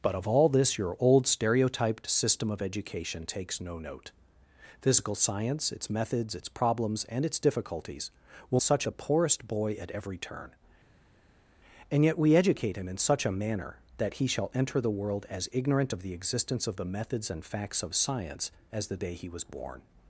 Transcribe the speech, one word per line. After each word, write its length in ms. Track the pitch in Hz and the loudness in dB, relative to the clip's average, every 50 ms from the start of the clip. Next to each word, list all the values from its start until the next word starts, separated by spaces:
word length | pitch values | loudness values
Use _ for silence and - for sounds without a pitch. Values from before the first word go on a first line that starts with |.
But 140 | - 107 92 | 0 0 -2
of 120 | 95 90 | 0 -2
all 220 | 107 113 135 156 160 | 2 4 4 6 6
this 280 | 135 131 135 131 - | 6 4 4 4 0
your 200 | - 98 87 87 - | -2 -2 -4 -2 2
old 280 | 123 127 131 135 127 | 6 8 8 8 6
stereotyped 800 | - - - 113 107 117 131 131 127 - - 120 110 110 - - - | 4 0 2 2 2 4 4 4 2 2 0 0 0 0 -2 -4 -2
system 400 | - - - 110 - - 117 107 | -2 0 2 0 0 0 0 -2
of 120 | 104 98 | -2 -2
education 640 | 101 95 95 104 92 - - 90 85 - - 85 80 | -4 -4 -4 -6 -6 -6 -8 -6 -6 -6 -8 -8 -8
takes 360 | - - 101 92 - - - | -8 -6 -8 -6 -6 -8 -8
no 160 | 90 87 87 | -6 -8 -8
note. 340 | 82 80 73 67 - - - _ _ - _ _ - - _ _ - - - - - | -8 -8 -10 -10 -12 -14 -18 _ _ -20 _ _ -20 -20 _ _ -20 -20 -20 -20 0
Physical 320 | - 135 127 - - 107 104 | 2 4 4 4 2 0 0
science, 580 | - - - 101 101 110 120 143 156 - - | 0 0 0 0 0 -2 -2 -2 -2 -4 -6
its 200 | - - - - | -6 -6 -6 -4
methods, 420 | 107 110 113 - - 120 117 110 - | -2 -2 0 0 0 -2 -2 -4 -6
its 160 | 90 - - | -8 -10 -10
problems, 540 | _ - 127 117 117 117 113 107 107 107 - | _ 0 2 2 2 2 0 -2 -2 -4 -4
and 180 | - 113 127 147 | -4 -2 -2 -2
its 160 | 160 - - | -2 -2 4
difficulties, 720 | - 147 - 120 101 - 85 80 - - 71 71 - - _ - _ - - - - - | 2 4 4 4 -4 -4 -8 -6 -6 -8 -10 -10 -10 -12 _ -20 _ -20 -20 -20 -4 2
will 120 | 127 127 | 2 2
such 280 | - - 143 139 - | 4 4 2 2 2
the 80 | 117 | -4
poorest 560 | - - - - 147 160 175 151 - - - - | -6 -6 -2 0 2 2 4 2 0 -2 -2 -4
boy 240 | 113 107 107 107 | -2 -2 0 -2
at 180 | 104 - - - | -2 -4 -6 -8
every 280 | 101 101 - 98 95 85 | -8 -8 -6 -8 -8 -8
turn, 360 | - - - - - - - _ _ - - _ _ _ - _ _ _ - _ _ _ _ _ _ _ _ _ - - - - - - | -10 -10 -10 -12 -12 -14 -18 _ _ -20 -20 _ _ _ -20 _ _ _ -20 _ _ _ _ _ _ _ _ _ -20 -20 -20 -20 -4 2
and 140 | 151 143 151 | 4 6 6
yet 140 | 160 160 - | 6 6 6
we 180 | 156 156 156 | 6 8 8
educate 400 | 170 185 202 - - - 107 90 | 8 8 6 2 2 0 -4 -4
him 120 | 101 92 90 | -4 -6 -6
in 100 | 92 95 | -4 -2
such 280 | - - 147 131 - | 2 2 2 4 2
a 60 | 107 | 0
manner 480 | 98 95 104 110 113 95 78 - - - _ _ - - | 0 0 0 -2 -2 -2 -4 -8 -12 -16 _ _ -4 -2
that 160 | 110 101 - | -2 -2 0
he 140 | - 135 123 | -2 -2 0
shall 240 | - - 98 - - | 0 -2 -2 -2 0
enter 260 | 127 135 131 - 139 | -2 -2 2 0 0
the 100 | 120 113 | 0 0
world 360 | 104 101 101 104 101 101 - - | -2 -2 -2 -2 -2 -4 -4 -8
as 200 | 107 - - - | -8 -8 -8 -2
ignorant 420 | - 131 131 139 139 139 139 131 | -2 -2 0 2 2 2 2 0
of 100 | 110 87 | -2 -6
the 100 | 92 95 | -6 -8
existence 560 | 90 87 92 - - 120 - - 131 117 - 113 | -8 -6 -6 -4 -4 -4 -2 -2 -4 -2 -2 -4
of 80 | 95 | -4
the 80 | - 92 | -4 -6
methods 460 | 90 92 101 110 - - 113 107 - | -4 -4 -6 -4 -4 -4 -6 -4 -4
and 160 | 87 80 - | -6 -8 -6
facts 360 | - - 104 104 95 - - | -8 -6 -6 -6 -6 -6 -6
of 140 | - 80 - | -6 -2 -2
science 560 | - - - 135 123 90 76 73 - - - - - _ _ | -2 0 0 -2 -4 -4 -6 -6 -8 -10 -10 -10 -18 _ _
as 180 | - 110 107 - | -6 -6 -4 -4
the 100 | 104 90 | -4 -4
day 160 | 98 90 87 | -4 -6 -6
he 160 | 85 - 90 | -6 -8 -10
was 140 | 85 85 - | -8 -10 -10
born. 380 | - 69 67 64 64 62 62 - _ _ - _ | -10 -10 -10 -10 -10 -10 -14 -18 _ _ -20 _